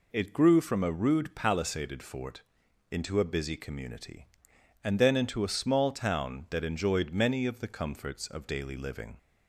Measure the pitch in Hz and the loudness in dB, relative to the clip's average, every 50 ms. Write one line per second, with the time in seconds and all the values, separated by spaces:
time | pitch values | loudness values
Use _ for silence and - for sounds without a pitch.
0 | _ _ - 113 98 95 - - 151 170 170 165 - - 120 98 90 87 82 82 | _ _ -4 -4 -4 -2 2 6 8 8 8 8 6 2 0 0 2 0 0 0
1 | 104 135 156 156 151 - - - - 110 101 90 80 - - 80 73 67 69 65 | 2 2 2 2 0 -4 -8 -2 0 2 2 2 0 -2 -4 -4 -6 -6 -8 -12
2 | - - - 65 64 65 - - _ _ _ _ _ _ _ _ _ _ 92 87 | -10 -12 -10 -8 -8 -10 -12 -14 _ _ _ _ _ _ _ _ _ _ -4 -4
3 | 82 - 98 101 98 82 85 82 76 76 80 - - - 73 69 65 60 60 - | -2 0 2 2 2 2 0 -2 0 -2 -6 -8 -8 -10 -8 -8 -8 -8 -10 -12
4 | - - 50 - - _ _ _ _ _ _ _ _ _ _ _ - 107 101 101 | -14 -16 -16 -18 -20 _ _ _ _ _ _ _ _ _ _ _ -2 0 4 6
5 | 123 131 135 131 127 120 - 120 101 95 - - - 127 135 135 139 139 135 - | 6 6 6 4 0 0 0 -2 -2 0 -2 -2 0 2 2 4 2 2 0 -2
6 | - 107 90 76 67 65 64 67 80 _ - 82 78 80 80 78 92 101 95 92 | -2 0 0 0 -2 -4 -6 -10 -8 _ -4 -2 -2 -2 -2 0 2 2 4 4
7 | 90 73 80 98 113 123 131 131 127 123 117 - - 107 - - 80 73 71 - | 2 0 2 2 2 2 2 0 -2 -2 -4 -6 -10 -10 -6 -4 -4 -4 -4 -6
8 | - 71 69 - - - - 80 71 - 76 69 67 67 67 65 67 69 64 - | -8 -8 -8 -8 -10 -10 -8 -10 -6 -4 -4 -4 -4 -6 -8 -6 -6 -8 -8 -8
9 | 55 55 - - _ _ _ _ _ | -10 -12 -12 -18 _ _ _ _ _